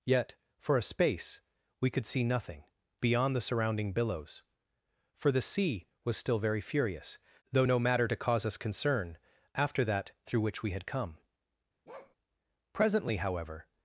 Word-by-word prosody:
Yet, 130 Hz, -2 st, +2 dB, 0.2 s
for -, -, +2 dB
a -, -, 0 dB
space, -, -, +1 dB, 0.4 s
we 130 Hz, -, +2 dB
could 120 Hz, -, -3 dB
see 125 Hz, +4 st, +3 dB
nothing, 110 Hz, -11 st, -2 dB, 0.4 s
beyond 125 Hz, +3 st, +3 dB
the 125 Hz, -, +1 dB
surrounding 110 Hz, -3 st, 0 dB
billows; 110 Hz, -10 st, -3 dB, 0.7 s
for 145 Hz, -, +2 dB
the 130 Hz, -2 st, +2 dB
sea 155 Hz, -, +2 dB, 0.2 s
was 120 Hz, -1 st, +2 dB
still 120 Hz, -4 st, +2 dB
very 110 Hz, 0 st, 0 dB
furious, 90 Hz, -, -2 dB, 0.3 s
though 130 Hz, -1 st, +5 dB
no 125 Hz, -1 st, +4 dB
matter 120 Hz, -1 st, +3 dB
to -, -, 0 dB
cause 115 Hz, -3 st, +1 dB
us 110 Hz, -4 st, +1 dB
concern, 105 Hz, -, 0 dB, 0.4 s
after 140 Hz, -1 st, +1 dB
that 100 Hz, -4 st, -2 dB
through 115 Hz, -, 0 dB
which 110 Hz, 0 st, -2 dB
we 110 Hz, -, -1 dB
had 95 Hz, 0 st, -7 dB
come. 125 Hz, -, -5 dB, 1.6 s
Presently, 215 Hz, -, +3 dB
however 85 Hz, -4 st, -5 dB
115 Hz, 150 wpm, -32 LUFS, 100-130 Hz, 1.6 s, though